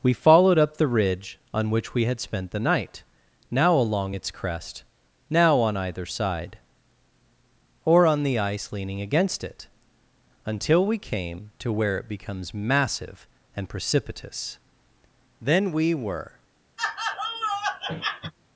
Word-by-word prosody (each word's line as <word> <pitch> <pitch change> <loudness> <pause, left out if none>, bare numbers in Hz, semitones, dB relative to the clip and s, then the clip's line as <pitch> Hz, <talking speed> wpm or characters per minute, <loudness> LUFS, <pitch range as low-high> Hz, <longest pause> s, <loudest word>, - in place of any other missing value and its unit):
We 125 -1 +5
followed 170 +7 +8
up 155 0 +3
the 155 - +3
ridge 100 -6 0
on 110 +1 0
which 115 +1 -1
we 120 -2 +2
had 125 0 -1
spent 95 -5 -5
the - - -3
night, - - 0 0.5
now 150 +8 +5
along 105 -7 0
its 95 - -5
crest, 85 -3 -7 0.5
now 165 -3 +6
on 110 -3 +1
either 90 -1 -5
side, - - -4 1.3
or 170 +1 +7
on 150 -2 +3
the 135 -5 +1
ice 100 0 -3
leaning 100 -1 -6
against 160 - 0
it, - - -11 0.8
until 155 - +3
we 220 +1 0
came 95 - -7
to 120 - -3
where 105 -3 0
it 120 - -12
becomes 95 -3 -9
massive 130 +5 -1 0.3
and 100 -2 -6
precipitous. - - -3 0.8
Then 175 - +2
we 160 +2 +2
were - - -7
115 Hz, 130 wpm, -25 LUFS, 100-155 Hz, 1.3 s, followed